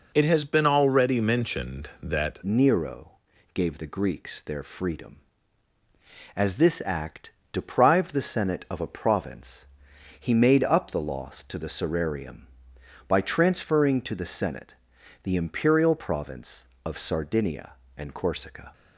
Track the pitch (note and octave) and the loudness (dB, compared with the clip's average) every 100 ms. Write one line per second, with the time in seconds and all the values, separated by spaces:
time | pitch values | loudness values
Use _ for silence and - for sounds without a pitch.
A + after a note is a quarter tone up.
0 | _ D3 D3+ D#3+ D3 D#3 D3+ C#3+ C#3 C3 | _ 2 4 2 2 2 4 4 4 4
1 | B2+ B2 A2 A#2+ A#2 - B1+ C2+ C#2+ - | 4 2 2 0 0 -4 -6 -10 -12 -12
2 | - D#2 D#2 - F#2+ A2+ C3+ G2+ C#2+ B1 | -4 -2 -2 -4 -2 4 4 4 -2 -10
3 | - _ _ _ _ - F2 D2+ D2+ - | -18 _ _ _ _ -2 -2 -2 -10 -2
4 | G2 D#2+ - - - D2 - - F#2 D2+ | -2 -2 -10 -14 -8 -8 -10 -6 -4 -4
5 | - D2 _ _ _ _ _ _ _ _ | -12 -20 _ _ _ _ _ _ _ _
6 | _ - - - G2+ F#2+ E3 - - E2+ | _ -20 -12 -2 0 4 2 2 -4 -4
7 | D#2 - - _ _ F#2+ - - B2+ F3 | -6 -12 -20 _ _ -8 -4 4 6 6
8 | E3 C#3+ - A#2+ G2 F2 - E2 E2 - | 0 -4 -4 -2 -2 -4 -6 -8 -8 -2
9 | A2+ G2+ D2 A#1+ - - - _ - - | 0 0 -2 -16 -18 -20 -20 _ -20 -20
10 | - - - A2+ A#2+ C#3 - E3+ - E2+ | -20 -8 0 4 6 4 4 0 0 -4
11 | D2+ C2+ C2 - - E2 D#2 - E2+ E2+ | -4 -6 -8 -16 -10 -8 -8 -6 -2 -2
12 | E2 D2 C2 A1+ - - - - - - | -2 -4 -10 -16 -20 -20 -20 -20 -20 -20
13 | _ G2 - - F3 F3+ - D#3 C#3+ C3 | _ 2 2 2 4 2 0 2 4 2
14 | - F#2+ F2 - F#2 C2+ - - _ _ | -2 -6 -6 -4 -4 -4 -14 -20 _ _
15 | - - G2 F#2 E2+ - D3+ D#3 D#3+ D#3+ | -20 -10 -2 0 0 0 2 4 2 0
16 | - D#2 C#2 C2 A#1+ - _ _ E2 D#2+ | -2 -4 -6 -12 -14 -18 _ _ -8 -8
17 | - D#2+ D2+ A2+ G2+ C#2 - - _ - | -4 -4 0 0 0 -4 -14 -20 _ -14
18 | D2 - - - - - - - _ | -12 -4 -4 -4 -10 -16 -20 -20 _